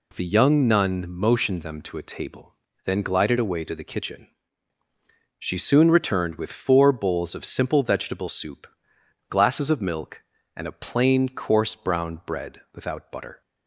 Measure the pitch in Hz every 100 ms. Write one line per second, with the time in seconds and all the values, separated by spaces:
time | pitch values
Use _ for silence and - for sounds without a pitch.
0 | _ - 90 101 135 151 123 107 95 92
1 | 90 87 104 120 - 90 80 76 - 80
2 | - - 71 - - _ _ _ - 98
3 | 98 92 104 120 107 85 78 80 78 107
4 | - - - _ _ _ _ _ _ _
5 | _ _ _ _ - 90 - 143 165 165
6 | - 92 85 80 80 - - 131 139 120
7 | 98 87 87 - - - 123 151 120 101
8 | - 92 90 - 78 69 - _ _ _
9 | _ _ _ 95 107 - 143 143 92 80
10 | 76 - _ _ _ - 82 - - 120
11 | 127 131 131 - - 110 110 - - 85
12 | 82 82 - 76 69 - _ - 90 78
13 | _ 64 60 - _ _